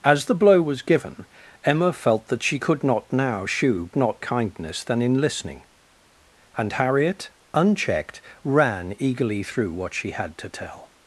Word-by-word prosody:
As 145 Hz, 0 st, +5 dB
the -, -, +2 dB
blow 195 Hz, -1 st, +8 dB
was 145 Hz, -5 st, -3 dB
given, -, -, 0 dB, 0.4 s
Emma 175 Hz, +4 st, +3 dB
felt 110 Hz, -5 st, 0 dB
that 120 Hz, -2 st, -3 dB
she 145 Hz, -, +1 dB
could 145 Hz, +1 st, -1 dB
not 135 Hz, -3 st, 0 dB
now 130 Hz, -7 st, -1 dB
shew 95 Hz, -5 st, 0 dB
not -, -, 0 dB
kindness 100 Hz, -9 st, -4 dB
than 120 Hz, -1 st, -1 dB
in 130 Hz, +3 st, +2 dB
listening; 150 Hz, -, -3 dB, 0.9 s
and 105 Hz, -3 st, -3 dB
Harriet, 140 Hz, +8 st, 0 dB, 0.2 s
unchecked, 200 Hz, -, +1 dB, 0.2 s
ran 120 Hz, -, +1 dB
eagerly 125 Hz, -6 st, -2 dB
through 105 Hz, -2 st, -3 dB
what 90 Hz, +1 st, -7 dB
she -, -, -4 dB
had -, -, -7 dB
to -, -, -11 dB
tell. -, -, -13 dB
130 Hz, 155 wpm, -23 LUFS, 105-145 Hz, 0.9 s, blow